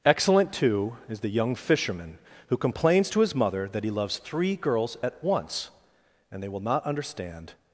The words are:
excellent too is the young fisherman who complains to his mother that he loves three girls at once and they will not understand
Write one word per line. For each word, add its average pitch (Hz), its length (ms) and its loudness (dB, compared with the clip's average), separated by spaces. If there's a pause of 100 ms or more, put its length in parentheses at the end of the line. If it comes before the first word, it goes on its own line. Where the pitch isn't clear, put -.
excellent 196 480 6
too 113 460 0 (100)
is 110 120 -8
the 110 100 -2
young 113 240 2
fisherman 87 640 -2 (300)
who 127 100 0
complains 170 540 2
to 214 80 2
his 196 160 2
mother 98 340 0
that 104 140 -4
he 110 80 -2
loves 104 260 -2
three 180 380 -4
girls 120 460 -2
at - 200 -6
once 151 480 -4 (640)
and 95 100 -10
they 98 60 -6
will 98 140 -6
not 123 240 -2
understand 104 680 -8 (200)